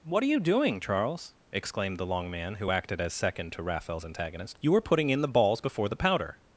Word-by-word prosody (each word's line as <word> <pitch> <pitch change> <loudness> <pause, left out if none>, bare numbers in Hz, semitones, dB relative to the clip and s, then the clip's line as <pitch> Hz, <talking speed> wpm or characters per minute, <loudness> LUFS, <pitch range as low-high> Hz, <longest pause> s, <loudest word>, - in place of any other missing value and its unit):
"What 180 +7 +1
are - - +3
you 300 0 +4
doing, 230 - +3
Charles?" 105 - -2 0.2
exclaimed 95 -2 -3
the 90 0 -4
long 90 -1 -3
man 85 +3 -6
who 100 -3 -2
acted 95 -1 0
as 85 - -3
second 85 0 -2
to - - -8
Raphael's 85 -1 -5
antagonist; 85 +1 -8
"you 155 +6 +4
are 225 - +6
putting 155 -7 +3
in 135 +1 +3
the 150 - +1
balls 120 -4 +4
before 110 -6 -2
the 110 - -5
powder!" 185 +2 +1
100 Hz, 230 wpm, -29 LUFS, -, 0.2 s, are